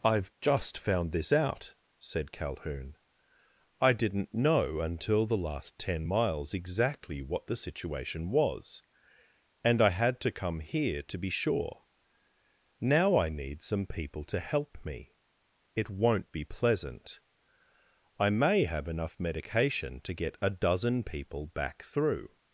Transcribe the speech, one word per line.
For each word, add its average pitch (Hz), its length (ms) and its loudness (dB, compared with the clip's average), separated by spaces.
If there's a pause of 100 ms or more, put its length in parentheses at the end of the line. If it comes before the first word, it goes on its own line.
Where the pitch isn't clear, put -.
"I've 110 280 2 (100)
just - 360 2
found 87 340 0
this 80 200 0
out," - 440 0 (240)
said 78 320 -6
Calhoun. 71 680 -6 (800)
"I 131 140 6
didn't 101 400 0
know 110 460 2
until 85 480 2
the 110 100 2
last 76 400 -4
ten 80 300 -2
miles 87 480 0
exactly 90 680 -2
what 71 260 -4
the 113 80 -2
situation 80 720 -6
was, 110 520 -2 (800)
and 120 200 4
I 104 80 8
had 117 320 0
to - 100 2
come 82 280 -4
here 82 420 -2
to - 160 -8
be 90 100 -4
sure. - 560 -2 (960)
Now 160 380 4
I 85 100 4
need 73 340 -6
some 98 240 0
people 76 400 -6
to 90 140 -2
help - 460 -4
me. 67 300 -10 (600)
It 110 140 -2
won't 101 420 2
be 76 140 -4
pleasant. 80 760 -2 (960)
I 101 120 4
may 147 340 4
have 78 240 -2
enough 82 320 -4
medication 85 840 -2
to 92 120 -8
get 85 260 -4
a 101 100 2
dozen 101 540 2
people 73 440 -6
back - 340 -6
through. 143 480 -2 (240)